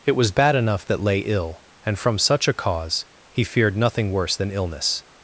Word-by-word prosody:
It 140 - +3
was 120 -5 +2
bad 140 +9 +4
enough 110 -6 0
that - - -1
lay 100 -1 +1
ill, 95 -6 -4 0.2
and 110 -2 -1
from 115 +1 0
such 145 +9 +4
a 145 - +3
cause; 80 -6 -2 0.2
he 125 - -1
feared 105 -4 +1
nothing 115 -3 0
worse 95 -3 0
than 100 +1 -3
illness. 90 -6 -2
105 Hz, 205 wpm, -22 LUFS, 95-120 Hz, 0.2 s, bad